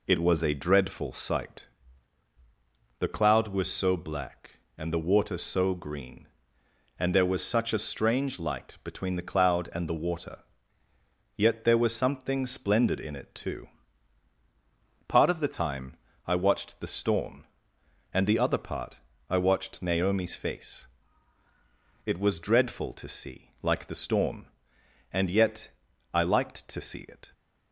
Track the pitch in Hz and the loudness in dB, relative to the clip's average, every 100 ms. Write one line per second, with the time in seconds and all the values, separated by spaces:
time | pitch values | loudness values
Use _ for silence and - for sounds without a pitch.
0 | - 90 85 82 80 71 82 98 95 - | 2 2 4 2 0 -2 4 4 2 -6
1 | 69 - - 78 57 - - _ - - | -8 -6 -2 -2 -4 -14 -18 _ -20 -20
2 | _ _ _ _ _ _ _ _ _ _ | _ _ _ _ _ _ _ _ _ _
3 | 90 - 107 110 107 98 90 - 95 90 | -6 2 4 4 2 -2 0 0 0 0
4 | 82 73 65 - - - _ - 80 82 | -2 -6 -8 -12 -20 -20 _ -8 -2 -2
5 | 82 101 104 87 - 92 95 90 76 73 | 4 2 2 -6 -2 0 0 -2 -6 -8
6 | 64 - - _ _ _ _ _ _ - | -10 -16 -20 _ _ _ _ _ _ -2
7 | 90 92 92 92 - 117 113 107 - - | 2 4 4 2 2 0 0 -4 -4 -2
8 | 110 123 139 104 80 67 - - - - | 0 0 -2 -4 -4 -4 -10 -14 -12 -6
9 | 95 90 87 98 92 87 87 90 82 82 | -4 -4 -2 2 4 2 -2 -4 -4 -2
10 | 85 85 - - _ _ _ _ _ _ | -2 -4 -8 -14 _ _ _ _ _ _
11 | _ _ _ - 107 113 - 117 117 - | _ _ _ 2 2 4 2 4 2 2
12 | 127 143 - 135 127 - 101 107 117 76 | 0 -2 -4 -4 -2 -2 2 4 4 0
13 | 73 71 - - 95 62 58 _ _ _ | -4 -10 -10 -8 -6 -6 -10 _ _ _
14 | _ _ _ _ _ _ _ _ _ _ | _ _ _ _ _ _ _ _ _ _
15 | - 123 151 170 160 - 80 67 65 - | 2 4 4 2 -2 0 -2 -2 -10 -16
16 | _ _ - 90 95 98 - - 87 - | _ _ -2 2 2 2 -4 -8 -6 -2
17 | - 104 - - - _ _ _ _ _ | 0 0 -2 -12 -20 _ _ _ _ _
18 | _ 95 98 110 123 147 - 69 60 - | _ 0 2 2 2 0 -4 -8 -8 -14
19 | _ _ _ 92 92 95 - - 90 85 | _ _ _ 2 4 2 0 -6 -2 0
20 | 95 98 92 - - - - - - _ | 0 0 -4 -4 -6 -6 -10 -12 -16 _
21 | _ _ _ _ _ _ _ _ _ _ | _ _ _ _ _ _ _ _ _ _
22 | - 90 101 87 101 117 131 - 71 - | -4 0 0 0 2 2 2 -4 -8 -6
23 | 71 - 69 - _ _ 82 82 - 82 | -8 -8 -8 -12 _ _ -2 -2 -2 -8
24 | - 107 80 58 - _ _ _ _ _ | 0 0 0 -4 -16 _ _ _ _ _
25 | _ 95 92 98 110 107 - _ _ _ | _ -2 2 4 2 0 -14 _ _ _
26 | _ 87 87 107 135 - - - - - | _ 0 2 2 0 -10 -8 -8 -6 -8
27 | - - - _ _ _ _ | -14 -20 -20 _ _ _ _